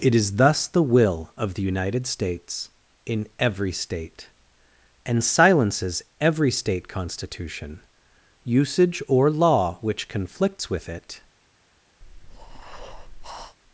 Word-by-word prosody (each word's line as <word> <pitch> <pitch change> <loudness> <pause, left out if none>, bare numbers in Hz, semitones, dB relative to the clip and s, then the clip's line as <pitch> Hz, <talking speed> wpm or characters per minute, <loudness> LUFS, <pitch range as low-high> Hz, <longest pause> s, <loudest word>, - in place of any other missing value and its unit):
It 130 -3 +4
is 100 -3 +2
thus 140 +4 +5
the 175 - +2
will 110 - +3
of 110 -5 -4
the 100 - -7
United 95 +6 -2
States 90 -8 -5 0.3
in 110 -2 -4
every 100 -6 -1
State, 80 -1 -8 0.7
and 120 -1 0
silences 115 - +4 0.2
every 155 -3 +3
State 95 -8 -3
Constitution, 80 -4 -9 0.6
usage 145 +8 +2
or 135 +2 +5
law 150 - +2
which 105 -2 -4
conflicts 190 - -4
with - - -6
it... - - -12
115 Hz, 105 wpm, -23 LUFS, 95-140 Hz, 0.7 s, thus